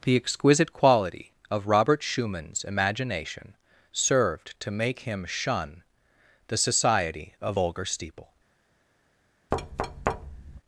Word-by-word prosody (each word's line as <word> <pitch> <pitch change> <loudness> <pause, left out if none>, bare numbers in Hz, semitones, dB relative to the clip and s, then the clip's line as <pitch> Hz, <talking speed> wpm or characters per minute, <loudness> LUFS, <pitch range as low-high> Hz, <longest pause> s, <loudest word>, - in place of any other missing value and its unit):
The 130 - +4
exquisite 145 +6 +4
quality 115 -10 +4 0.2
of 105 -1 -3
Robert 110 +9 +5
Schumann's 95 - -4
imagination 100 +4 -3 0.4
served - - +1
to - - -6
make 115 +4 -2
him 105 -7 -7
shun 85 0 -4 0.6
the - - -4
society - - +2
of 105 - -4
vulgar 95 -2 -2
steeple. 85 -4 -7
105 Hz, 95 wpm, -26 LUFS, 95-125 Hz, 0.6 s, Robert